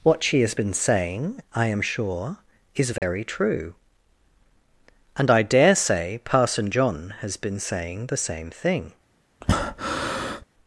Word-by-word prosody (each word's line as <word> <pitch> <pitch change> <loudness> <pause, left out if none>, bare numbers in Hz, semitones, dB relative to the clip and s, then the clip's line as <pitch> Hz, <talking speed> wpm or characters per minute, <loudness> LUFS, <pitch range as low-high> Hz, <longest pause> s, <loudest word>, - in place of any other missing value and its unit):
"What 160 0 +5
she 140 - +4
has 115 -1 +1
been 105 -4 -2
saying 100 - 0
I 115 0 +2
am 105 -2 -1
sure 105 - -3 0.4
is 135 -3 +1
very 95 -3 -3
true; 80 -5 -2 1.4
and 135 -1 +1
I 115 -3 +7
dare 130 - +7
say 105 - +1
Parson 120 -5 +2
John 105 - 0
has 100 -3 -5
been 100 -2 -6
saying 95 +4 -5
the 140 - -3
same 80 -5 -3
thing." - - -3
110 Hz, 130 wpm, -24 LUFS, 90-130 Hz, 1.4 s, I